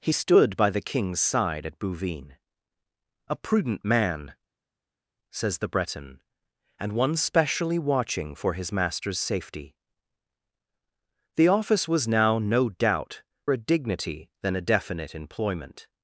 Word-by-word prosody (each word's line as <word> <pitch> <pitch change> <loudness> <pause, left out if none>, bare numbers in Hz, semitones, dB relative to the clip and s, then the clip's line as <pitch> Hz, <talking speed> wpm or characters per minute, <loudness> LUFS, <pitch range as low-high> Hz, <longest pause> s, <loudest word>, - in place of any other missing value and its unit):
He 155 - +1
stood 130 - +5
by 105 -2 +4
the 105 - -2
king's 95 - -2
side 80 -1 +1
at 80 - -9
Bouvines; 85 -7 -6 1.0
"a - - -2
prudent 175 - -1
man," 90 - +1 1.0
says - - -2
the - - -4
Breton, 65 -2 -4 0.6
"and 105 +1 -5
one 135 +7 +1
specially 165 +1 +2
watching 130 - -1
for - - -2
his 90 +1 -6
master's 90 -5 -1
safety." 75 -2 -5 1.6
The 165 +2 +7
office 205 -3 +2
was 160 -8 +2
now, 110 0 +4
no 115 +3 +2
doubt, 95 - -1 0.3
a 135 - +2
dignity 110 - -2
than 95 -1 -1
a 95 - -3
definite 85 -6 -1
employment. 80 - -6
105 Hz, 125 wpm, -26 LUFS, 85-135 Hz, 1.6 s, The